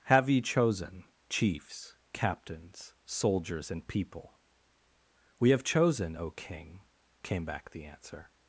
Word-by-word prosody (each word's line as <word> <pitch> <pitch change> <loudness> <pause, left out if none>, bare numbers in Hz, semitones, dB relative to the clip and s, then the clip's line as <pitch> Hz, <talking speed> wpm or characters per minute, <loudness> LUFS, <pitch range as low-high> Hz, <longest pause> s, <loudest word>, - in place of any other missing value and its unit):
Have 130 0 +7
ye 135 -2 +5
chosen, 95 -8 0 0.2
chiefs, - - -2 0.2
captains, 85 +4 -6
soldiers, 85 -5 -1
and 80 - -8
people?" - - -7 1.0
"We 120 - +6
have 135 -1 +5
chosen, 140 - +3
O 80 -1 -7
king," 80 +4 -14 0.4
came 85 -3 -4
back 80 - -9
the 80 -2 -13
answer. 75 0 -17
90 Hz, 120 wpm, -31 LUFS, 80-125 Hz, 1.0 s, Have